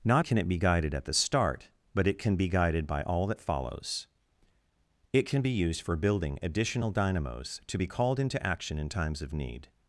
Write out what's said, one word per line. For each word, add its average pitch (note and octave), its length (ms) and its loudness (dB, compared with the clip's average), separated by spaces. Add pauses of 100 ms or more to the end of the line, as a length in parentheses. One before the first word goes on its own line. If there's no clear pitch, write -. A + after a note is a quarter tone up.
Not C3 220 4
can A#2 160 2
it F2 100 2
be F2+ 80 2
guided E2+ 380 4
at C#2 100 -4
the C#2 80 -6
start F#2 560 0 (280)
but F#2+ 100 4
it G2 120 2
can G2 180 2
be F#2 100 2
guided E2+ 400 2
by D2 180 -2
all F2 220 0
that G#2+ 140 -4
follows. - 680 -6 (1080)
It C3 120 6
can C#3 140 0
be C3 80 0
used F2 320 0
for E2+ 160 -2
building E2 460 0
additional A2 480 -2
dynamos D#2+ 800 -2
to G2 100 -4
be F2+ 100 0
called B2+ 320 0
into C3+ 260 -2
action F2 340 -4
in D2+ 100 -4
times D#2 340 -4
of D2 100 -8
need. B1+ 360 -8 (200)